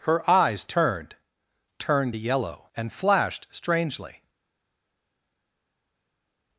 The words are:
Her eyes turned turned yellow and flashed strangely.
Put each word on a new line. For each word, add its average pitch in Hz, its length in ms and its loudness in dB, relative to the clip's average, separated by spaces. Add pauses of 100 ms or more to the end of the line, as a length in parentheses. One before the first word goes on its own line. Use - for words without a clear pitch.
Her 165 220 2
eyes 165 360 4
turned 104 540 -2 (640)
turned 135 360 0
yellow 110 640 -4
and 113 160 -6
flashed 180 580 0
strangely. 165 720 -4 (2250)